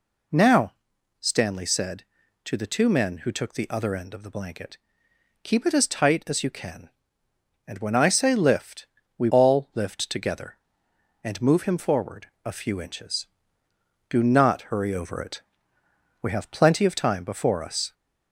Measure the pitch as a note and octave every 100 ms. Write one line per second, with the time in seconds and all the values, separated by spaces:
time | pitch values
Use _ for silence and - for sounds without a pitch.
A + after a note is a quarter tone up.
0 | _ _ _ D3+ A#3 A3+ G#2 _ _ _
1 | _ _ - - A2 F#2+ F#2+ - F#2 F2+
2 | _ _ _ _ - A2 G#2+ - A#3 D#3+
3 | G2 F2 - - A#2+ - A2 A2+ G#2+ F#2+
4 | F2+ G2+ G2+ G2+ F#2 E2 - - _ _
5 | _ _ _ _ - A3+ F4 D4+ - -
6 | C#3+ D#3+ - D3 C3+ - G2 E2 F2+ _
7 | _ _ _ _ _ _ - G2 G#2+ A#2
8 | D#3+ - C4 B3 D3 A2 - - - _
9 | _ - A#2+ B2+ C3 C#3 C#3 A#2 G2+ -
10 | - - G2 E2 - _ _ _ _ _
11 | _ _ G#2+ G2+ A#2+ E3+ - F3 - C#3+
12 | G2+ G#2 - _ A2+ - - F#2+ D#2+ -
13 | - - - _ _ _ _ _ _ _
14 | _ B2 A#2 C3 C3 - - G#2+ G2+ F#2
15 | E2+ E2+ E2+ - _ _ _ _ _ _
16 | _ _ G#2+ A2 - - D#3 D#3+ G3 -
17 | B2 F#2+ F2+ G#2+ C3+ F2+ D#2 - - _
18 | _ _ _